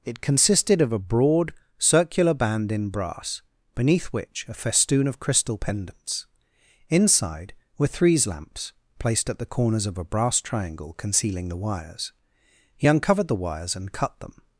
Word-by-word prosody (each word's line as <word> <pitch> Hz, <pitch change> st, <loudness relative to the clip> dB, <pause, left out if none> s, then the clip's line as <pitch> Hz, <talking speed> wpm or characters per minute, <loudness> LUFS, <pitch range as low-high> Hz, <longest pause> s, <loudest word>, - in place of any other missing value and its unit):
It 120 Hz, -2 st, -10 dB
consisted 190 Hz, +6 st, +5 dB
of 140 Hz, -7 st, +2 dB
a 115 Hz, -, -1 dB
broad, 140 Hz, -, +1 dB, 0.2 s
circular 170 Hz, +1 st, +4 dB
band 110 Hz, -6 st, -2 dB
in 105 Hz, -1 st, -3 dB
brass, 95 Hz, -3 st, -7 dB, 0.3 s
beneath 155 Hz, +9 st, +1 dB
which -, -, -8 dB
a -, -, -11 dB
festoon 135 Hz, 0 st, +3 dB
of 135 Hz, -, -6 dB
crystal 120 Hz, -5 st, +1 dB
pendants. 100 Hz, -3 st, -7 dB, 0.6 s
Inside 110 Hz, -, +3 dB, 0.2 s
were 145 Hz, -, +2 dB
threes 165 Hz, -4 st, +3 dB
lamps 80 Hz, -6 st, -10 dB, 0.2 s
placed 115 Hz, -2 st, -1 dB
at -, -, -6 dB
the 120 Hz, -, -7 dB
corners 110 Hz, -4 st, -1 dB
of 100 Hz, -3 st, -7 dB
a 90 Hz, -, -6 dB
brass 115 Hz, +8 st, 0 dB
triangle 80 Hz, -7 st, -8 dB
concealing 95 Hz, -2 st, -1 dB
the 85 Hz, -, -8 dB
wires. 95 Hz, -4 st, -7 dB, 0.6 s
He 145 Hz, -, +2 dB
uncovered 200 Hz, +8 st, +3 dB
the 115 Hz, -, 0 dB
wires 85 Hz, -1 st, -5 dB
and 95 Hz, +1 st, -11 dB
cut -, -, -5 dB
them. -, -, -18 dB
110 Hz, 155 wpm, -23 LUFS, 95-145 Hz, 0.6 s, consisted